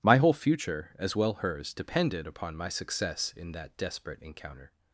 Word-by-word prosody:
My 120 +3 +11
whole 160 +4 +8
future, 145 - -1
as 95 +1 -2
well 110 +1 +3
hers, 85 -8 -4
depended - - 0
upon 85 -2 -8
my 85 +2 -5
success - - -2
in 85 -1 -11
that 80 -4 -11
desperate - - -6
encounter. 75 -4 -14
85 Hz, 170 wpm, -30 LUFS, 80-110 Hz, -, My